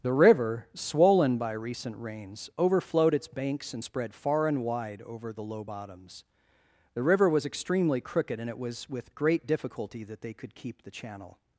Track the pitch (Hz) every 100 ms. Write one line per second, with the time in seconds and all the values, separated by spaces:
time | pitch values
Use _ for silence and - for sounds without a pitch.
0 | 127 135 190 175 113 117 - - - 151
1 | 180 196 139 120 117 110 117 120 127 107
2 | 113 107 98 107 - - 180 185 - 165
3 | 160 151 - - 139 139 - 117 - 131
4 | 113 - 143 151 156 143 117 120 110 101
5 | 104 113 113 107 107 107 104 101 101 92
6 | 92 - _ _ _ _ _ _ _ 120
7 | 135 190 190 151 139 - - 185 170 127
8 | - 170 - 113 117 117 120 117 - 127
9 | - - 151 165 123 151 127 - 104 120
10 | 104 107 117 107 107 - 123 - 101 -
11 | 117 101 92 - _